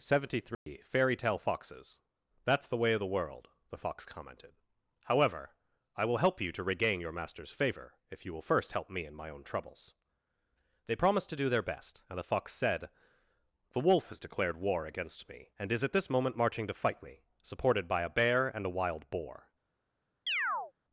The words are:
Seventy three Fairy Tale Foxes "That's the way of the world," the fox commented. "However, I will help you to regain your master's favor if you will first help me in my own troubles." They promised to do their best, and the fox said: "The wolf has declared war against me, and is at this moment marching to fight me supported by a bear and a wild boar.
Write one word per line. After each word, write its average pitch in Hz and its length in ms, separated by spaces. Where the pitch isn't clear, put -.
Seventy 139 460
three - 340
Fairy 131 320
Tale 110 220
Foxes - 640
"That's 135 220
the 123 120
way 113 160
of 110 60
the 95 140
world," 76 360
the - 80
fox - 260
commented. - 500
"However, 117 480
I 104 120
will 120 180
help 185 160
you 87 140
to 90 100
regain 95 380
your 82 100
master's 82 400
favor 113 440
if - 140
you 90 80
will 80 80
first - 320
help - 180
me 92 140
in 73 100
my 78 140
own 73 160
troubles." - 520
They 117 100
promised 196 320
to 160 80
do 139 140
their 120 120
best, - 460
and 90 100
the 87 60
fox - 300
said: 95 340
"The 127 80
wolf 175 260
has - 120
declared 87 360
war 85 300
against - 420
me, - 220
and 98 100
is 117 140
at 135 80
this 190 160
moment 131 300
marching 117 300
to 101 60
fight - 280
me 67 180
supported 107 440
by 87 160
a 85 80
bear 123 380
and 104 180
a 90 100
wild 87 340
boar. 78 400